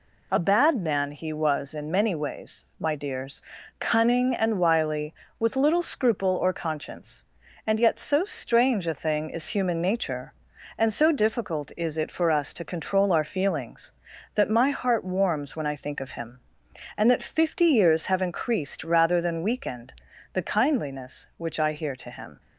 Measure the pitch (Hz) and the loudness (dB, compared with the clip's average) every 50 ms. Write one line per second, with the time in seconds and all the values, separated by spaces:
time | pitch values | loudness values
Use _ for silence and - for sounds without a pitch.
0 | _ _ _ _ _ _ 185 175 165 175 196 220 269 320 302 214 175 160 147 143 | _ _ _ _ _ _ -2 0 2 2 4 4 4 4 2 2 -2 0 0 0
1 | 143 143 147 - 170 156 156 151 156 151 143 143 139 135 151 151 147 151 165 190 | -2 -4 -6 -8 -6 -6 -4 0 2 2 2 0 -2 -6 -6 -6 -4 0 0 2
2 | 220 220 180 147 151 135 90 73 101 - - - - _ _ _ 170 160 156 143 | 2 0 0 -2 -4 -4 -6 -8 -8 -8 -8 -8 -10 _ _ _ -4 -4 -4 -2
3 | 147 143 131 127 135 135 - - - - - - - - _ _ - - - 226 | -4 -4 -4 -4 -4 -4 -4 -6 -6 -12 -18 -18 -20 -20 _ _ -4 0 2 2
4 | 226 233 247 247 247 254 262 - 220 226 220 185 175 165 160 160 156 151 151 151 | 4 4 2 2 0 0 0 0 0 0 2 2 2 4 4 4 2 0 -2 -2
5 | 151 151 _ - - _ _ _ 226 226 - 269 269 302 330 349 330 - - - | -4 -6 _ -16 -20 _ _ _ -2 0 0 2 2 2 2 2 0 -2 -2 2
6 | - 247 208 - 196 185 185 - - 185 180 - - 165 104 - - - 110 87 | 2 2 2 2 0 0 0 2 0 -2 -2 -2 -4 -4 -4 -4 -8 -12 -12 -10
7 | - - - - - _ _ _ _ - - - _ - 220 214 240 226 - - | -8 -6 -6 -6 -8 _ _ _ _ -20 -20 -8 _ -2 0 4 2 2 2 2
8 | - - 285 302 381 403 - - - - 233 233 247 269 254 202 165 170 156 - | 0 2 2 2 2 0 -2 -2 -2 2 4 4 4 4 2 0 0 -2 -4 -2
9 | - 160 151 151 156 156 - 160 - - - 202 190 180 170 165 165 185 226 233 | -2 0 0 0 -2 -4 -2 -2 -2 0 0 0 0 0 0 0 0 0 0 -2
10 | - - 127 123 127 - _ _ _ _ _ - - - - - 226 226 208 - | -2 -4 -4 -6 -8 -12 _ _ _ _ _ -20 -20 -20 -2 0 0 2 4 4
11 | 302 330 311 240 214 220 - 247 208 - 170 151 143 - - - 170 160 151 160 | 4 4 4 4 2 2 2 -2 -4 -2 -2 -4 -4 -6 -6 -4 -4 -2 0 -2
12 | 151 - - - 175 165 156 147 139 - - - 165 - 185 165 - - - 196 | -2 -4 -2 0 2 2 2 2 0 -2 -4 -4 -4 -4 -4 -4 -4 0 2 2
13 | 202 202 180 156 151 - - 185 185 196 175 143 123 113 - - - - _ _ | 4 4 2 2 0 0 -2 0 0 0 0 -2 -4 -6 -8 -8 -8 -10 _ _
14 | _ - - - - _ _ - 208 - 220 226 254 285 277 - - 254 240 202 | _ -20 -20 -20 -20 _ _ 0 2 2 4 2 4 2 0 -2 0 0 0 0
15 | - 185 180 190 196 185 160 147 143 139 - 160 156 147 147 143 - 147 147 - | 0 -2 0 2 2 2 0 -2 -4 -6 -4 -4 -4 -4 -4 -4 -6 -8 -6 -6
16 | 139 127 - - 117 117 123 - _ _ _ _ _ _ - - - - - - | -8 -8 -8 -10 -10 -10 -12 -20 _ _ _ _ _ _ -20 -20 -20 -14 -2 2
17 | 214 233 247 240 - - - - 320 311 - - 339 339 285 226 185 170 156 160 | 4 4 4 2 0 -4 0 0 0 0 2 2 4 4 6 6 6 6 6 4
18 | - - 190 180 185 180 170 - - - 240 185 143 - - - - 165 170 165 | 2 0 0 0 0 -2 -4 -4 -2 0 0 0 0 -2 -2 -4 0 2 4 4
19 | 165 165 180 175 170 175 165 165 165 208 247 247 - 143 127 120 117 - - - | 4 4 2 0 0 0 -2 0 -2 -2 -2 -2 -4 -8 -8 -8 -12 -16 -20 -20
20 | - _ - - - _ _ 185 - - - 208 247 302 311 220 156 139 135 135 | -20 _ -20 -20 -20 _ _ -4 -4 0 0 2 2 2 2 0 -2 -4 -6 -8
21 | 127 127 - - - _ _ _ 170 165 - - 151 151 151 147 165 147 127 - | -8 -8 -8 -8 -10 _ _ _ -6 -4 -2 0 0 -2 -2 -2 -4 -6 -6 -6
22 | - 123 - - 113 87 73 - _ _ _ | -10 -12 -10 -12 -12 -14 -14 -20 _ _ _